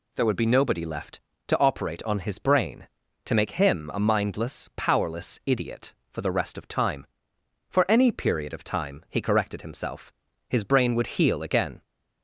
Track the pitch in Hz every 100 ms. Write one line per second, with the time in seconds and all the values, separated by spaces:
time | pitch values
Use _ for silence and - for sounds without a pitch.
0 | _ - 113 95 113 123 135 87 82 76
1 | - - _ _ - 156 139 - 87 85
2 | 110 104 87 - - 139 82 52 - _
3 | _ _ - 110 110 - 196 90 76 95
4 | 107 107 104 101 120 - - - - 135
5 | 87 82 - - - 117 71 57 - _
6 | _ - 98 92 - - - - 113 71
7 | - _ _ _ _ _ _ - 180 233
8 | 262 226 113 82 73 78 - 90 71 71
9 | _ - 107 107 98 78 85 - 73 69
10 | - _ _ _ _ 123 104 135 123 117
11 | 117 - 147 78 80 120 85 60 _ _
12 | _ _